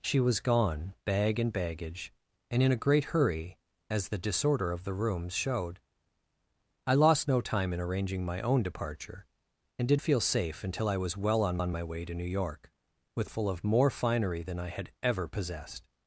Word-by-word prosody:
She 140 - +2
was 125 -4 +3
gone, 95 -7 +1
bag 105 +2 +2
and 115 -1 0
baggage, 85 -2 -5 0.4
and 120 +2 +3
in 130 - +6
a 125 - 0
great 145 0 +5
hurry, 95 - 0 0.3
as 105 -2 -1
the 105 - -2
disorder 105 +2 +1
of 85 +1 -5
the 95 - -4
rooms 95 -4 -2
showed. 95 -7 -2 1.1
I 130 - +5
lost 155 +1 +6
no 130 -3 +4
time 95 -6 -1
in 85 - -3
arranging 95 +1 -2
my 90 +1 -4
own 125 0 +3
departure 90 -3 -8 0.5
and 120 - -1
did 145 +1 +4
feel 145 -7 +3
safe 80 -6 +1
until 95 +3 -2
I 100 - +1
was 90 0 -2
well 110 +2 +2
on 90 -3 0
on 90 0 -1
my 85 0 -3
way 85 0 -6
to 85 - -7
New 90 +1 -5
York 90 -3 -4 0.4
with - - -2
full 110 -2 -3
of 90 0 -4
more 120 +7 +5
finery 110 -10 0
than 90 0 -6
I 90 0 -5
had 90 +1 -7
ever 105 -9 +1
possessed. 90 -7 -7
95 Hz, 195 wpm, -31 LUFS, 90-120 Hz, 1.1 s, in